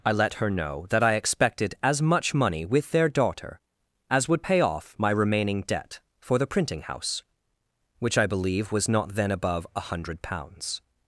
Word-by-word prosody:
I 110 - +3
let 110 0 +2
her 110 - -1
know 75 -4 -4
that 110 +2 +3
I 115 -1 +6
expected 110 - +1
as 140 +3 +3
much 170 +2 +3
money 105 - +1
with 145 - +1
their 165 0 +5
daughter 145 - -1 0.5
as 130 +1 +3
would 165 -1 +2
pay 185 -2 +3
off - - -1
my 105 -1 +2
remaining 105 -1 +1
debt - - -5 0.2
for 125 - +1
the 140 - 0
printing 155 - -1
house, - - -4 0.8
which 120 +1 0
I 110 - +6
believe 95 0 -2
was 105 -3 +1
not 105 -3 0
then 105 -2 0
above 90 -3 -2
a - - -3
hundred 85 0 -8
pounds. - - -7
105 Hz, 185 wpm, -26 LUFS, 95-130 Hz, 0.8 s, I